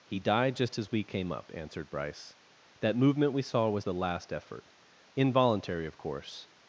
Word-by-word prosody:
"He 100 Hz, -, -5 dB
died 120 Hz, +7 st, +3 dB
just 125 Hz, -1 st, -1 dB
as 110 Hz, -4 st, -4 dB
we 110 Hz, -2 st, +1 dB
came 95 Hz, -3 st, -4 dB
up," -, -, -8 dB
answered -, -, -9 dB
Bryce. 75 Hz, +1 st, -7 dB, 0.4 s
"That 110 Hz, -2 st, +2 dB
movement 140 Hz, +2 st, +5 dB
we 135 Hz, -, +1 dB
saw 120 Hz, -4 st, +2 dB
was 105 Hz, -1 st, -1 dB
the 100 Hz, -2 st, -3 dB
last 90 Hz, -1 st, -3 dB
effort -, -, -9 dB, 0.4 s
involuntary, 120 Hz, -10 st, +3 dB
of 80 Hz, -, -10 dB
course. -, -, -9 dB
110 Hz, 180 wpm, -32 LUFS, 95-130 Hz, 0.4 s, movement